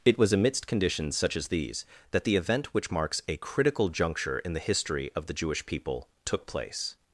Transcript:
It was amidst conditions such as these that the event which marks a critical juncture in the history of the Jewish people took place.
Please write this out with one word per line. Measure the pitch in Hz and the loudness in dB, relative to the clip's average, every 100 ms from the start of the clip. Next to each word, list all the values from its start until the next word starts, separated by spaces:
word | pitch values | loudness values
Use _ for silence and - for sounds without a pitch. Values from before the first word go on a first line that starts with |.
It | - 117 | 6 6
was | 104 | 4
amidst | 101 117 - | 6 4 2
conditions | - 104 90 - 76 | -2 0 2 0 -2
such | - 90 | 0 0
as | 82 76 | -2 -2
these | 85 65 55 - - _ | -2 -2 -8 -12 -20 _
that | 92 | 0
the | - | 4
event | 98 85 123 151 | 2 4 0 2
which | 107 - | -2 0
marks | 87 78 - - | -2 -2 -2 -4
a | 78 | -6
critical | - - 139 139 98 | -4 2 2 2 0
juncture | 82 85 80 - 65 | 2 0 0 -4 -4
in | 87 | -4
the | 80 - | -4 0
history | 101 - 73 69 | -2 0 -4 -4
of | - 82 | -6 -6
the | |
Jewish | 82 80 73 - | -4 -2 -4 -4
people | 78 - 64 - _ | -6 -4 -6 -8 _
took | - - - | -4 -4 -2
place. | - 57 - - - _ | -8 -6 -8 -8 -10 _